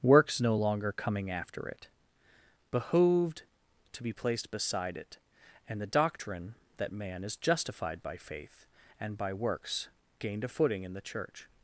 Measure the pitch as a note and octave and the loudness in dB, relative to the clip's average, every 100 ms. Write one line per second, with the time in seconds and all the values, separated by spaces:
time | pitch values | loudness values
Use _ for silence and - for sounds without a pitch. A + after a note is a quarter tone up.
0 | B2+ C#3+ D3+ - A#2+ G#2+ G#2 G#2 G#2 - | 10 8 8 2 2 4 2 0 -2 -2
1 | - G2+ F#2+ F2+ - - - - - _ | -2 0 -2 -4 -6 -8 -8 -10 -18 _
2 | _ _ _ - _ _ _ B2 - E3+ | _ _ _ -20 _ _ _ -2 2 6
3 | F3 F3 E3+ - - _ _ _ _ - | 6 6 2 -4 -18 _ _ _ _ -6
4 | A#2+ - A#2+ A#2 - G#2+ - G2 F2+ E2+ | -6 -2 -2 -2 -4 -4 -2 -2 -4 -6
5 | - - _ _ - - - G#2+ G#2 D3 | -12 -18 _ _ -20 -20 -10 -6 0 2
6 | E3 - - F2+ F2+ A2+ _ - - G2+ | 2 -2 -8 -8 -8 -12 _ -6 -6 -4
7 | G2 F2+ G2+ - - E3+ - - F2 E2 | -8 -6 -8 -2 0 0 -2 -6 -6 -6
8 | D2+ E2+ - D2+ - - - _ - - | -8 -10 -10 -12 -12 -20 -20 _ -20 -10
9 | G#2+ G#2 G2+ G2 A#2 F2 - - - _ | -8 -4 -4 -2 -2 -2 -4 -8 -8 _
10 | _ _ A2 G#2 B2 - D3+ G2+ F#2 F#2+ | _ _ -6 -4 -6 0 0 0 -6 -10
11 | - A2 - - - _ | -8 -10 -10 -14 -20 _